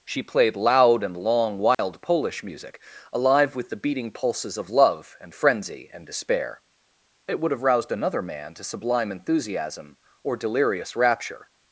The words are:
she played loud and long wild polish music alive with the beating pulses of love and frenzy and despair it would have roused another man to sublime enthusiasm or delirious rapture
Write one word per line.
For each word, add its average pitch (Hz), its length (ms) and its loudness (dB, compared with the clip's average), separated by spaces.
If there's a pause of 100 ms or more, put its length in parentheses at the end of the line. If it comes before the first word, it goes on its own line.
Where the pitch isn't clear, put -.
she - 200 -6
played 117 320 2
loud 120 480 6
and 92 120 -4
long 107 440 0
wild 107 420 0
polish 139 420 -2
music 76 380 -14 (320)
alive 131 420 4
with 123 140 -6
the 113 60 -6
beating 123 360 -4
pulses 110 460 -4
of 92 120 -8
love 101 520 4
and 87 140 -18
frenzy 92 580 0
and 85 140 -16
despair 69 560 -4 (680)
it 170 120 -4
would 160 120 0
have 123 120 -4
roused 123 280 2
another 127 300 -2
man 78 340 -10
to 101 80 -16
sublime 113 480 -4
enthusiasm 90 840 -4 (260)
or 131 120 -2
delirious 110 600 -2
rapture - 540 0 (220)